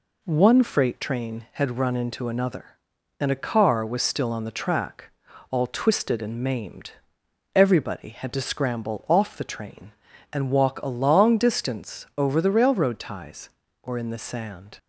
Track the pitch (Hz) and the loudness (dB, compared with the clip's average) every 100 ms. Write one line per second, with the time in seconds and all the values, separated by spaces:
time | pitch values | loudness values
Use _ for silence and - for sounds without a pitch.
0 | _ _ - 156 202 254 240 - 127 - | _ _ -4 4 6 6 4 2 0 -2
1 | - 127 117 113 - - 139 120 131 123 | -6 -4 -4 -10 -12 -2 -2 0 0 0
2 | 120 - 120 117 127 113 - _ _ _ | -2 -4 -4 -2 -4 -6 -14 _ _ _
3 | _ _ 139 135 - 220 185 113 110 123 | _ _ -2 -2 0 4 4 4 -2 -4
4 | - - 120 117 110 - - 151 92 - | -2 -2 -2 -2 -6 -6 -2 -2 -4 -12
5 | - _ _ - - 127 123 - - - | -20 _ _ -20 -6 -2 -2 0 0 0
6 | - 113 107 117 131 131 104 - - - | -2 -4 -4 -4 -4 -4 -6 -14 -18 -20
7 | _ _ _ _ _ 185 190 175 - - | _ _ _ _ _ 4 6 4 2 -8
8 | 110 - 127 139 - - 131 120 107 107 | -10 -10 -6 -6 -6 -2 -2 -2 -6 -8
9 | - 175 208 - - - 104 - 104 _ | 2 2 2 -6 -10 -8 -12 -16 -20 _
10 | _ - _ 143 135 135 135 - 135 120 | _ -20 _ -4 0 4 2 0 -6 0
11 | 135 165 220 220 240 - 139 110 - - | 4 6 6 4 2 0 -6 -6 -10 -16
12 | - - 139 147 185 208 254 226 135 110 | -12 -2 0 2 2 2 2 2 -2 -2
13 | - 98 76 - - _ _ _ - 123 | -10 -10 -12 -16 -20 _ _ _ -8 -6
14 | 117 117 - 120 110 92 101 - | -4 -8 -8 -8 -8 -12 -16 -20